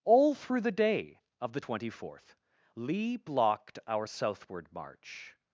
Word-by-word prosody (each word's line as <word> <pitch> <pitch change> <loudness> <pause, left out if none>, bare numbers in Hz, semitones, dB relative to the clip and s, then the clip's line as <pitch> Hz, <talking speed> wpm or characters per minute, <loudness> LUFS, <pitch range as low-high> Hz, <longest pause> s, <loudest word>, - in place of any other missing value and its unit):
All 270 +8 +9
through 255 -1 -1
the 240 +2 +2
day 215 - +1 0.2
of 120 -1 -6
the 140 - -3
Twenty 115 -4 -6
fourth - - -14 0.4
Lee 200 - -2
blocked 110 - +1
our 110 -1 -1
southward 105 - -5
march. - - -13
145 Hz, 140 wpm, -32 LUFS, -, 0.4 s, All